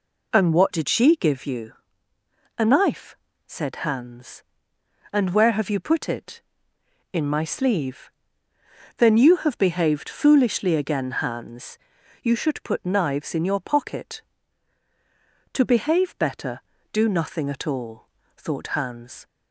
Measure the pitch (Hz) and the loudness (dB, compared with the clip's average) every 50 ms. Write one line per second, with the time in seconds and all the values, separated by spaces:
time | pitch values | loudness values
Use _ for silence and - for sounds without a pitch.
0 | _ _ _ _ _ _ - 208 185 170 160 165 185 - - 170 147 - - - | _ _ _ _ _ _ 2 2 4 4 4 4 2 2 0 -4 -4 -4 0 4
1 | 233 294 339 _ - 156 139 131 - 143 127 120 110 113 - _ _ _ _ _ | 4 4 4 _ 2 -2 -2 -2 -4 -6 -6 -6 -8 -10 -16 _ _ _ _ _
2 | _ _ _ _ _ _ _ _ _ _ _ - 220 220 254 339 403 320 190 - | _ _ _ _ _ _ _ _ _ _ _ -2 2 4 4 4 4 2 0 -4
3 | - - - _ _ _ _ _ _ _ - - 160 135 - - - 151 139 127 | -14 -20 -20 _ _ _ _ _ _ _ -8 -6 -6 -6 -6 -6 -4 -4 -4 -4
4 | 123 123 120 120 123 - - - _ _ _ _ _ _ _ _ _ _ _ _ | -6 -12 -16 -18 -18 -20 -20 -20 _ _ _ _ _ _ _ _ _ _ _ _
5 | _ - - 208 196 180 175 208 220 233 208 202 208 - 208 196 _ - 320 311 | _ -4 -2 0 0 2 2 4 4 4 2 0 -2 -2 -4 -4 _ 0 -2 -2
6 | - - 139 104 _ - - - _ _ _ _ _ _ _ _ _ _ _ _ | 0 -4 -6 -6 _ -16 -20 -20 _ _ _ _ _ _ _ _ _ _ _ _
7 | _ _ - 170 147 143 147 151 160 - - - 262 262 226 165 139 131 127 - | _ _ -4 -2 -2 0 -2 -2 -2 -4 -6 -2 0 0 0 0 -2 -4 -8 -10
8 | - - _ _ _ _ _ _ _ _ _ _ _ _ _ - - - _ - | -20 -20 _ _ _ _ _ _ _ _ _ _ _ _ _ -20 -20 -20 _ 4
9 | 240 226 214 226 247 311 359 330 - 311 - _ 196 180 151 175 170 156 151 147 | 4 6 6 8 8 6 6 6 2 -2 0 _ 0 0 2 0 0 0 0 -2
10 | - - - - - 294 302 285 254 214 - - - 185 165 151 143 - 151 139 | -4 -14 -10 2 6 6 6 6 6 2 -2 -2 0 0 0 0 0 -2 -2 -2
11 | 131 131 123 - - 127 117 120 117 - 120 120 - - - _ _ _ _ _ | -2 -4 -4 -4 -4 -4 -6 -6 -10 -12 -14 -16 -16 -18 -20 _ _ _ _ _
12 | _ _ _ _ _ 226 233 - - 311 - - _ - 214 - _ 180 190 202 | _ _ _ _ _ -2 0 0 0 -2 -2 -2 _ -4 -4 -4 _ -2 0 0
13 | 175 147 139 143 - - - 165 165 185 196 196 _ - - 285 - - - 123 | 0 0 -2 -4 -6 -4 -4 -2 -2 0 -2 -4 _ 0 -2 -2 -2 -2 -10 -10
14 | - _ - - _ _ _ _ _ _ _ _ _ _ _ _ _ _ _ _ | -10 _ -18 -18 _ _ _ _ _ _ _ _ _ _ _ _ _ _ _ _
15 | _ _ _ _ _ _ _ _ _ _ _ - 247 - 240 226 - 294 330 359 | _ _ _ _ _ _ _ _ _ _ _ -2 2 2 2 0 2 0 0 0
16 | 370 - - _ 165 135 - - - 131 120 - _ _ _ _ _ _ - 214 | 0 -2 -2 _ -4 -4 -4 -6 -8 -8 -8 -8 _ _ _ _ _ _ -2 0
17 | 220 226 190 170 156 - - 165 143 143 139 - - 160 139 131 120 113 113 113 | 0 2 0 -2 -4 -4 -6 -6 -4 -4 -6 -6 -4 -4 -4 -4 -6 -10 -14 -18
18 | _ _ _ _ _ _ _ _ _ - 147 131 - - - 156 135 123 120 120 | _ _ _ _ _ _ _ _ _ -8 -8 -6 -6 -6 -6 -4 -4 -6 -8 -12
19 | 120 123 - - - _ _ _ _ _ | -16 -18 -20 -20 -20 _ _ _ _ _